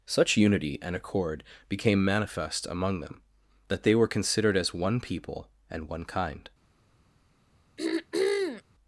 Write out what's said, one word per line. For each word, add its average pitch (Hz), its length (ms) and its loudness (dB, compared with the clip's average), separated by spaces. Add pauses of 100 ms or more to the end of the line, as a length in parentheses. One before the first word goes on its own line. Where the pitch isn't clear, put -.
Such - 320 2
unity 90 440 4
and 87 140 -6
accord 82 480 -4 (260)
became 101 360 2
manifest 98 640 -2
among 92 340 -2
them - 200 -14 (460)
that 98 160 -4
they 110 120 6
were 113 120 6
considered 104 500 0
as 87 160 0
one 95 260 0
people - 500 -6 (220)
and 80 200 -8
one 82 160 -8
kind. 85 440 -6 (2500)